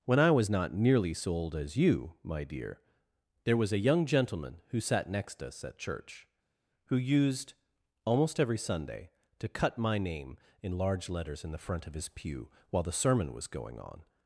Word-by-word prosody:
When 125 0 +5
I 160 +3 +9
was 120 -9 +5
not 90 -7 0
nearly 110 -3 +5
so 95 +2 -3
old 85 -1 -3
as 75 -1 -6
you, 85 - +4
my 75 -3 -5
dear, 70 - -9 0.6
there 115 0 +4
was 110 -3 +2
a 105 - +2
young 145 +11 +5
gentleman 120 - 0
who 115 - -1
sat 110 - 0
next 100 0 -5
us - - -11
at - - -10
church, - - -9 0.6
who 130 - +1
used, 135 0 +2 0.5
almost 155 +8 +3
every 120 -7 +3
Sunday, 80 -10 -5 0.3
to - - -4
cut - - 0
my 110 -2 +1
name 80 -9 -6 0.2
in 90 -2 -4
large 95 0 -1
letters 80 -4 -6
in 80 - -8
the 80 - -7
front 80 +1 -6
of 80 - -12
his 80 - -5
pew - - -10 0.2
while 90 - +1
the 85 0 -5
sermon 105 - +3
was - - -7
going - - -10
on. - - -15
100 Hz, 195 wpm, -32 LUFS, 80-125 Hz, 0.6 s, I